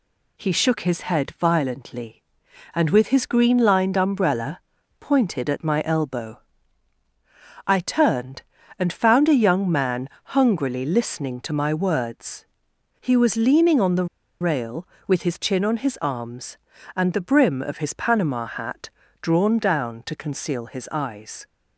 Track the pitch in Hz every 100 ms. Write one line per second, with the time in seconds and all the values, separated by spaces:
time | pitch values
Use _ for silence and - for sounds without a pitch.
0 | _ _ _ _ 196 175 - 240 180 170
1 | - 170 139 - 170 170 135 127 - 123
2 | 113 - _ _ _ - - 165 160 202
3 | 214 262 - 240 240 247 226 190 190 190
4 | 190 196 170 120 117 175 _ _ _ _
5 | - 277 196 - 123 143 160 151 160 160
6 | 151 123 113 110 _ _ _ _ _ _
7 | _ _ _ _ - - - 190 - -
8 | 285 131 127 135 _ _ _ - 180 -
9 | 226 247 294 277 208 185 190 156 131 123
10 | 131 - - - 254 185 135 127 131 202
11 | - - 139 123 - 147 147 156 190 147
12 | 117 117 - - _ _ _ _ _ _
13 | - 247 240 226 226 302 339 294 190 180
14 | 175 _ _ _ 175 143 117 127 - _
15 | - 180 180 - - 190 202 233 269 -
16 | 147 123 117 123 - - _ - - -
17 | 180 180 175 285 233 135 - - 151 -
18 | - 226 165 123 113 - 113 - - _
19 | _ _ - 165 208 226 202 156 120 113
20 | - 151 151 139 - 127 117 131 - 156
21 | 135 107 107 - - _ _